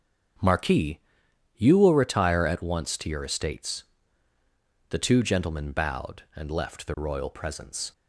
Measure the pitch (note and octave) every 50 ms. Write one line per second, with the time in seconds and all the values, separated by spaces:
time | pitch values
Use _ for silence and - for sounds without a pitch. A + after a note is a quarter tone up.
0 | _ _ _ _ _ _ _ _ - F#2 F2+ - - - F#3+ C#3 D#2+ D2 D2+ _
1 | _ _ _ _ _ _ _ _ _ _ _ _ G2+ B2+ F3 G3 G3+ F#3 D#3 D3
2 | B2 - - A2 F#2 F2 F2 F2 E2+ D#2 F#2 - - E2+ F2 E2+ D2+ - - -
3 | - E2+ D#2 C#2+ C#2 C#2 - - - D#2+ D2 - - - - - - _ _ _
4 | _ _ _ _ _ _ _ _ _ _ _ _ _ _ _ _ _ _ - -
5 | - - B2 B2+ A2+ - G2+ F#2 F2 E2+ D#2+ D2+ D2 D2 C#2+ D#2 D#2 D2 C2+ C2
6 | - - - - - _ _ D#2 D#2 D2 D#2 E2 D#2 - - - - - D2+ D2+
7 | D2+ D2+ C#2+ C#2 C2+ C2+ _ - - D#2 D2 - - - - - - - _ _
8 | _